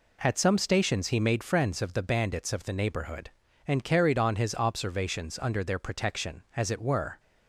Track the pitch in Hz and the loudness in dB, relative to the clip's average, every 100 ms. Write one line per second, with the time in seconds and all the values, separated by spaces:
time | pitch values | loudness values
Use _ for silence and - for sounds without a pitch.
0 | _ _ 127 - 180 202 - 190 - 104 | _ _ 0 4 4 4 4 2 4 0
1 | 90 120 110 117 - 175 123 87 95 104 | 0 2 2 2 2 2 2 0 -2 -4
2 | 92 117 107 85 - 98 - 95 104 85 | 0 0 0 -2 -4 -6 -4 -2 -2 -2
3 | 80 78 - _ _ _ - 139 - 165 | -6 -10 -12 _ _ _ -2 -2 2 4
4 | 170 123 113 104 113 - 117 - 98 90 | 4 4 2 2 0 0 0 0 -4 -2
5 | 92 - 82 - 131 104 90 95 - - | -2 -4 -8 -4 -2 -2 -2 -4 -4 -4
6 | 104 - 87 82 _ - 98 110 120 127 | -4 -4 -8 -10 _ -4 -2 -2 0 -2
7 | 82 - _ _ | -2 -10 _ _